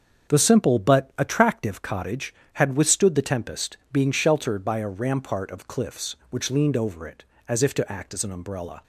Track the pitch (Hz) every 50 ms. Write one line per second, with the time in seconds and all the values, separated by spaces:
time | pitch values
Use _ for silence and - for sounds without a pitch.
0 | _ _ _ _ _ _ 147 147 - - 226 214 - 139 123 117 95 - 139 135
1 | 135 _ _ - 143 - - - 226 233 - _ - 110 95 - - - 107 92
2 | 87 90 107 131 - - _ _ _ _ _ - 151 139 127 139 156 - - -
3 | 202 190 156 143 131 - 143 120 104 - 78 - - - - _ _ _ - 143
4 | 135 139 135 - - 160 156 147 - 131 104 98 95 113 110 113 107 104 95 92
5 | 120 131 135 135 131 - 107 95 95 - 90 92 - - - - 113 80 - -
6 | - - - _ _ _ - 123 - - 127 143 147 147 131 120 113 107 87 80
7 | 80 76 - - - _ _ _ _ - 120 110 143 135 - - 123 - 104 92
8 | 90 _ - - - 101 92 90 85 98 98 92 87 85 78 - _